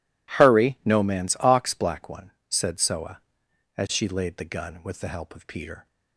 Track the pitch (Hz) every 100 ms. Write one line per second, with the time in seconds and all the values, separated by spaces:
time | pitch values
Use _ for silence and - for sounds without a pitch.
0 | _ _ _ - 139 110 123 131 110 107
1 | 101 95 92 - 127 127 - - 92 76
2 | - - 95 _ _ - 98 82 - 87
3 | 82 98 _ _ _ _ _ - 101 -
4 | 101 92 90 - 80 92 85 87 90 92
5 | 90 85 80 80 - 87 78 82 _ _
6 | _